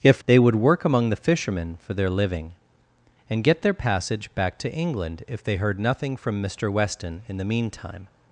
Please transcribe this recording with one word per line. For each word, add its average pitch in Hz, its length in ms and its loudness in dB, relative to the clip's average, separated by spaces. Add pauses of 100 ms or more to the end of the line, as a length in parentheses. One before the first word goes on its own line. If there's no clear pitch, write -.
If 135 220 6
they 123 120 8
would 120 180 6
work 135 280 2
among 120 260 2
the 101 60 2
fishermen 87 640 -2
for - 140 -10
their 95 160 0
living, 90 420 -2 (760)
and 110 160 -2
get 160 180 2
their 202 120 2
passage 107 600 -2
back 92 240 -2
to 117 120 -6
England 107 540 -6
if 117 160 -10
they 104 140 -2
heard 101 240 -2
nothing 131 360 -2
from 104 240 -4
Mister 101 300 -4
Weston 98 580 -4
in 95 100 -8
the 95 60 -6
meantime. 104 640 -6 (260)